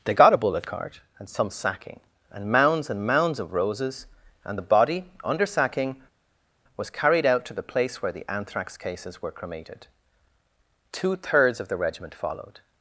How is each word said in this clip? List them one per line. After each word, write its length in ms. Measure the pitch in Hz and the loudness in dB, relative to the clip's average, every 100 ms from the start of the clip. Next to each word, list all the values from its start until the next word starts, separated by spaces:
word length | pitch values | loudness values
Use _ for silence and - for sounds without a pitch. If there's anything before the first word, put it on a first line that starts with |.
They 80 | - | -2
got 200 | 104 160 | 8 8
a 40 | 180 | 8
bullet 300 | 107 85 - | 2 -2 -6
cart 340 | - - - _ _ | -10 -10 -14 _ _
and 120 | 104 | -12
some 200 | - 104 | -4 -4
sacking, 500 | - 98 98 - - _ _ _ | -2 -4 -4 -14 -18 _ _ _
and 200 | 101 101 | -10 0
mounds 380 | 123 143 160 135 | 4 4 2 -2
and 160 | 101 104 | -4 0
mounds 340 | 139 170 127 | 2 0 -2
of 140 | 85 | -4
roses, 520 | 90 101 107 131 131 - - - _ - | -2 0 -2 -6 -8 -18 -20 -20 _ -8
and 140 | 101 | -8
the 60 | |
body, 440 | 90 107 123 175 185 - | 4 6 6 0 -8 -10
under 240 | 92 160 | -4 -2
sacking, 520 | 196 - 131 - 131 131 - _ _ _ _ _ _ - | 0 2 0 0 -4 -6 -18 _ _ _ _ _ _ -10
was 120 | - | -10
carried 360 | - 147 170 143 | 0 2 4 4
out 200 | 123 - | 2 0
to 80 | |
the 80 | 104 | -10
place 400 | - 127 127 - | -4 -2 -2 -2
where 100 | 98 | -6
the 140 | 85 - | -6 -6
anthrax 480 | 101 101 - 92 - | -6 -4 -6 -8 -8
cases 440 | 92 90 92 87 | -8 -8 -12 -10
were 100 | 85 | -10
cremated; 560 | - 90 82 80 - - _ _ _ _ _ _ _ _ _ _ | -10 -12 -10 -12 -18 -20 _ _ _ _ _ _ _ _ _ _
two 240 | - 185 185 | -4 -4 -4
thirds 440 | - 151 127 117 | 0 4 4 0
of 80 | 101 | -6
the 80 | 90 | -2
Regiment 400 | 85 - 92 - | -2 -4 -16 -8
followed. 460 | 80 78 - - _ _ | -8 -8 -12 -20 _ _